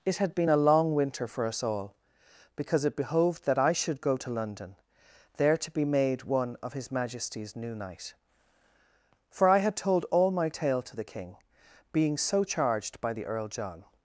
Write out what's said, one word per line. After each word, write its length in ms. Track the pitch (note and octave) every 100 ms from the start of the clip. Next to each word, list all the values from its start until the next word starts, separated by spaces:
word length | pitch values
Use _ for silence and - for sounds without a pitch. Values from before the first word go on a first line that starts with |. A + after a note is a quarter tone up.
It 140 | - F3+
had 160 | F#3+
been 160 | F3 E3
a 60 |
long 400 | D3 D3+ D#3 D#3+
winter 320 | D3 C#3 - A#2
for 180 | -
us 160 | A2+ -
all, 340 | A#2+ G#2 G2 _ _ _ _ - _
because 300 | - C#3+ D#3
it 100 | C#3+
behoved 500 | - B2 D#3+ F3 E3
that 140 | - C3
I 140 | C#3
should 260 | F3 - C#3
go 160 | C#3+ C3
to 140 | -
London, 460 | A#2 A2 G2+ F#2+ G2 _ _ _ - _ -
there 200 | D3 D#3+
to 140 | -
be 120 | D#3+
made 380 | D3 C#3+ C3+ B2+
one 340 | - C3 B2 A#2+
of 120 | B2
His 180 | C#3 A#2
Majesty's 640 | C3 B2 A#2+ - A2 G#2+ A#2
new 180 | A#2
knight. 400 | A2 F#2+ E2+ - - _ _ _ _ _ _ _ _ _ _ _
For 180 | - F#3
I 100 | G3
had 180 | G#3 G3+
told 300 | G3 F#3 -
all 180 | F3 F#3
my 200 | F#3 D#3+
tale 340 | - D3 B2+
to 120 | A#2+ A2+
the 80 |
King, 320 | G#2+ A2 F2+ F#2+ _ _ _ - _
being 240 | D#3+ D#3 D3
so 280 | - G3+
charged 580 | G3 - C3 A2 - -
by 140 | A#2
the 120 | G#2+ -
Earl 220 | A2 G#2+
John. 380 | - G2+ E2+ - _